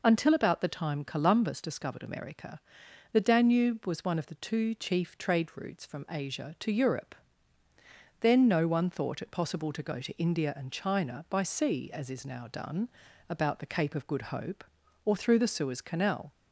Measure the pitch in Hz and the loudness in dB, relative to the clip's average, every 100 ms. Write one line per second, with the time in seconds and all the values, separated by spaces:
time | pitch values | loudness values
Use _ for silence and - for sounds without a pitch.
0 | 226 220 294 311 202 170 170 - 156 143 | 6 6 6 4 4 2 -2 -2 -4 -4
1 | 143 151 160 226 185 135 160 - 139 131 | -4 2 4 4 2 -4 -10 -8 -8 -8
2 | - - - - - 151 _ - - - | -8 -8 -10 -14 -16 -16 _ -20 -20 -20
3 | _ 226 208 233 240 240 240 226 - 160 | _ 2 4 6 6 6 4 0 -4 -4
4 | 185 160 - 156 - 226 226 226 - 180 | -2 -2 -4 -12 -4 -2 -2 -4 -2 -2
5 | 170 - - 170 165 - - - - 143 | -2 -6 0 0 0 -8 -14 -14 -12 -12
6 | - 156 139 - 139 165 - 208 262 127 | -8 -8 -6 -8 -10 -6 -2 2 2 2
7 | - - _ _ _ _ _ _ - - | -4 -20 _ _ _ _ _ _ -20 -20
8 | - _ 226 247 254 170 165 165 180 - | -20 _ 4 8 8 6 4 2 0 -2
9 | 135 - - - 165 165 156 143 151 - | -4 -4 -6 -4 -2 -2 -4 -6 -6 -8
10 | - - 170 170 151 147 131 - 196 196 | -8 -2 0 0 -2 -4 -10 -6 -2 0
11 | 143 123 - 190 185 - 302 143 135 139 | -2 -6 -4 -2 -2 -2 0 -2 -4 -10
12 | 131 131 139 123 117 - - 165 240 - | -8 -8 -8 -10 -10 -10 -6 -4 -6 -8
13 | - - _ 165 151 - - - 147 147 | -20 -20 _ -2 -2 -2 -6 -2 -2 -2
14 | - 139 117 127 139 196 - _ _ _ | -4 -6 -4 -6 -6 -10 -16 _ _ _
15 | - 202 - 233 226 - 139 123 - 165 | -2 0 4 4 4 0 -4 -4 -6 -2
16 | 202 151 143 _ _ | 0 -2 -8 _ _